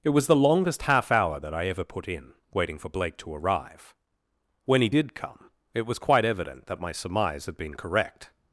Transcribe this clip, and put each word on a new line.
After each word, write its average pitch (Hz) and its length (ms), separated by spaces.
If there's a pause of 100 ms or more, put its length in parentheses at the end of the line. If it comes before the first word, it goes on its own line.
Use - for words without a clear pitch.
It 151 60
was 143 160
the 160 100
longest 160 480
half 135 280
hour 90 280
that 76 140
I 85 140
ever 92 160
put - 240
in, 69 260 (180)
waiting 80 280
for 90 100
Blake 87 280
to 78 180
arrive. 78 580 (720)
When 131 160
he 120 80
did 139 260
come, - 380 (240)
it 117 120
was 120 120
quite 127 260
evident 87 420
that 107 120
my 87 140
surmise 87 540
had 80 100
been 78 180
correct. - 560 (220)